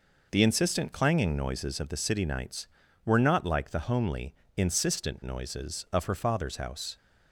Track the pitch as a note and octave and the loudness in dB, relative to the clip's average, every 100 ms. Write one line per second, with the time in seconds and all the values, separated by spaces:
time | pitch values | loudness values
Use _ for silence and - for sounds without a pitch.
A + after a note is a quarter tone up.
0 | _ _ _ G3 A3 - F3+ - D3 - | _ _ _ 6 6 6 0 0 -4 2
1 | C3+ E3 F#2 C#2+ C2 C2 C#2 C#2 D2 D2 | 2 4 2 0 -2 -2 -4 -6 -6 -4
2 | - G#2 E2 C2+ B1+ - - _ _ _ | -2 0 0 -2 -6 -12 -14 _ _ _
3 | - A2+ C3 F3 F2 D2+ C#2+ E2 D2+ B2 | 2 6 6 4 2 -2 -2 -6 -2 0
4 | G#2+ B1+ C2 _ _ - F#2 - E3 - | 0 -2 -6 _ _ 0 0 2 0 -2
5 | - - B1+ B1+ B1+ C2+ C#2 - - F2+ | -6 -6 -8 -6 -6 -8 -8 -10 -2 -2
6 | - G2 A#2 A2 C#2 - B1+ B1 - - | 0 -2 0 0 -4 -6 -8 -8 -12 -12
7 | _ _ _ | _ _ _